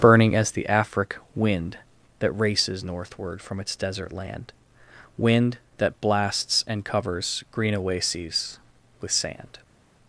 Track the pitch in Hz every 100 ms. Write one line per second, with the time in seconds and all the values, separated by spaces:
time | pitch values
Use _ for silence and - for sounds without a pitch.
0 | 117 113 110 107 107 - - 104 107 -
1 | 98 - - - 107 92 85 - - _
2 | _ _ - 90 107 101 - 95 92 87
3 | 90 - 95 87 - 98 - - 95 98
4 | 90 90 95 - - _ _ _ - -
5 | - - 113 117 120 120 _ - 101 -
6 | 107 104 101 - - - - 107 - 104
7 | 101 90 - - - - 110 104 92 90
8 | - 87 82 - - - _ _ _ _
9 | - - 82 - - - _ _ _ _